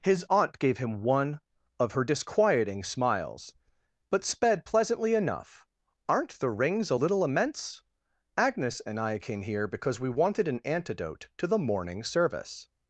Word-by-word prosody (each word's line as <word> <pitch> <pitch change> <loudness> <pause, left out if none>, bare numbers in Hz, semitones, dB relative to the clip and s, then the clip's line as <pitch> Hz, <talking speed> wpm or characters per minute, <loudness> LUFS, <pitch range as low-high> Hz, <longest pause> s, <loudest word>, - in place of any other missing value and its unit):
His 190 -1 +3
aunt 205 +2 +4
gave 130 -3 +2
him 110 -5 -4
one 140 +4 +2 0.4
of 120 -2 +2
her 130 - +1
disquieting 130 - +2
smiles, 120 +2 -2 0.6
but 195 0 +1
sped 220 -8 +2
pleasantly 225 0 +2
enough, 220 - -2 0.4
"Aren't - - 0
the - - 0
Rings 215 -1 0
a - - +2
little 160 +9 +3
immense? 215 - -1 0.5
Agnes 245 - +1
and 110 +2 -6
I 110 -1 -1
came 100 +2 -7
here 105 0 -2
because 125 +6 -3
we 130 0 -3
wanted 200 - +2
an 120 - -2
antidote 165 +4 -5
to 175 - -2
the 220 - +3
morning 100 - -3
service." 170 +6 -1
135 Hz, 155 wpm, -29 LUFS, -, 0.6 s, aunt